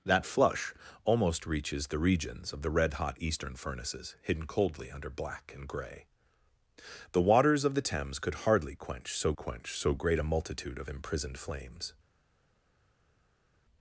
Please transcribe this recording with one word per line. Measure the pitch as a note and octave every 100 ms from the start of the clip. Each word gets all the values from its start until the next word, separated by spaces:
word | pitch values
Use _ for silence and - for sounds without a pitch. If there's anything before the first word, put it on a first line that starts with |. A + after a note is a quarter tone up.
That | - F#2
flush | - - B2+ - - - - -
almost | - A#2 F2+ E2
reaches | E2 D2+ - C#2+ C#2
the | D2+
regions | F2 F2+ C2 A#1+ -
of | C#2+
the | D#2
red | D#2+ D#2+
hot | D2 D2+ -
eastern | E2 - C#2
furnaces | B1+ C#2+ B1+ A#1+ C2 - -
hidden | - D#2+ D#2
coldly | - F#2+ - -
under | C#2 C#2+
black | C#2 D2+ - -
and | C#2 C#2
grey. | C#2+ - - - _ _ _ _ _ _ - - - -
The | F2+
waters | F2+ A2+ D3 D3
of | C#3
the | C#3
Thames | C3+ D#2 C#2 C2
could | -
hardly | - - G#2+ C#2
quench | - - B1 -
so | - E2
quench | D2+ - A#1+ -
so | - -
great | C#2+ E2+ D#2+
a |
multitude | D#2 D#2+ - D2+ - C2
of | C#2+
imprisoned | C#2 - D#2 D2 C2
flames. | - C#2+ C2 F2 - _ _ _ _ _ _ _ _ _ _ _ _ _ _ _ _ _ _ _